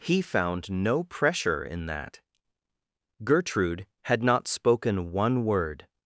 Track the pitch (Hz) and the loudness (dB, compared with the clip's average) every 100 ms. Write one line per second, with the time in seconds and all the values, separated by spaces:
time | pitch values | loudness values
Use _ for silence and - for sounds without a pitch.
0 | - 185 185 113 87 90 92 92 104 143 | 2 0 0 -2 0 -4 -4 -2 0 0
1 | 175 - 147 175 90 76 - 85 80 76 | -4 0 0 2 -2 -2 -4 -8 -6 -8
2 | 67 - _ _ _ _ _ _ _ _ | -10 -18 _ _ _ _ _ _ _ _
3 | _ _ 110 160 180 110 90 87 95 _ | _ _ 2 2 2 0 0 -2 -10 _
4 | - 120 123 123 - - 123 120 120 98 | -2 2 4 2 0 0 2 2 2 -2
5 | 87 92 110 127 110 101 80 73 - _ | -2 0 2 2 2 0 0 -6 -18 _